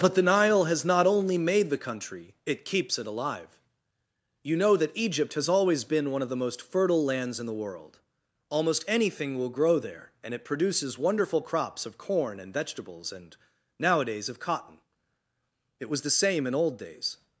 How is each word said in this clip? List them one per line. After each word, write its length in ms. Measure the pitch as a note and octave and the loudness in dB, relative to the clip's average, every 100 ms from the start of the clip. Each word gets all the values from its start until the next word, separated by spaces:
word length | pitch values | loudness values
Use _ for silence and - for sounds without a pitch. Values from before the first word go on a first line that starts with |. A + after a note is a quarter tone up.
But 140 | F3+ | 4
the 80 | F#3 | 4
Nile 400 | F3+ G3+ G#3+ G#3 | 4 6 6 4
has 200 | D#3+ D#3+ | 4 0
not 220 | E3+ F3+ | 4 4
only 320 | F3+ G#3 F#3+ F3+ | 6 4 2 0
made 320 | E3 G3+ F3+ | 2 2 2
the 80 | C#3 | -2
country; 560 | - A2 - F#2 E2+ _ | -4 -8 -8 -12 -16 _
it 220 | - C#3+ | -6 -6
keeps 320 | - F#3+ F3 - | -2 -2 -2 -6
it 80 | |
alive. 540 | G#2+ A2 C#3 G#2 D#2+ _ _ _ _ _ _ _ _ _ | -6 -6 -4 -6 -12 _ _ _ _ _ _ _ _ _
You 160 | C#3+ D#3+ | -4 2
know 180 | G#3 | 4
that 220 | G3 D#3 G#3 | 4 2 0
Egypt 380 | A3+ D3 C#3+ | -2 0 -2
has 120 | D#3 C#3+ | 0 2
always 360 | F#3+ F#3 D3+ | 4 4 2
been 260 | A2 D#3 C#3+ | 2 0 0
one 140 | C3+ | -2
of 60 | B2 | -2
the 120 | B2+ | -2
most 180 | B2 - | -2 -4
fertile 460 | - F#3 F#3 E3 | -4 0 4 4
lands 340 | C#3+ C3 B2 A#2 | 2 0 -4 -6
in 60 | |
the 160 | A#2 A2 | -6 -6
world. 380 | G#2 F2 D2+ _ _ _ _ _ _ | -6 -8 -16 _ _ _ _ _ _
Almost 340 | D3+ D#3+ D3+ - | 0 0 0 0
anything 500 | A3+ G#3 - C#3+ C3 | 0 0 0 -6 -2
will 120 | B2+ | -4
grow 280 | B2+ D#3+ E3 | 0 2 2
there, 320 | A2 E2 - _ | 0 -12 -20 _
and 100 | A2 | -10
it 100 | A#2+ | -10
produces 540 | - D3 F#3+ F3 C#3 B2 | -6 0 0 0 -4 -2
wonderful 460 | D#3+ G#3+ F3+ D#3+ | 0 0 0 0
crops 420 | - D#3+ A#2+ - | 0 -2 -2 -6
of 140 | A2+ - | -12 -12
corn 400 | - F#3+ B2 G2 | -2 0 0 -6
and 120 | F#2 | -6
vegetables, 600 | A#2+ D#3+ - G#2 E2+ E2+ | -6 -6 -10 -12 -12 -12
and, 260 | F#2+ E2+ - _ _ _ _ | -12 -16 -20 _ _ _ _
nowadays, 500 | E3 E3+ A#2+ G#2+ G#2 | 2 2 0 -4 -8
of 120 | A#2 | -8
cotton. 400 | - D#3+ - - _ _ _ _ _ _ _ _ _ _ | -4 -4 -6 -20 _ _ _ _ _ _ _ _ _ _
It 80 | - | -6
was 140 | C#3+ | -4
the 160 | D3 - | 0 2
same 300 | G3 F3 B2+ | 2 0 0
in 80 | |
old 240 | C3+ E3 A2+ | 0 0 -2
days. 380 | F2 D2+ - - _ _ | -14 -8 -8 -8 _ _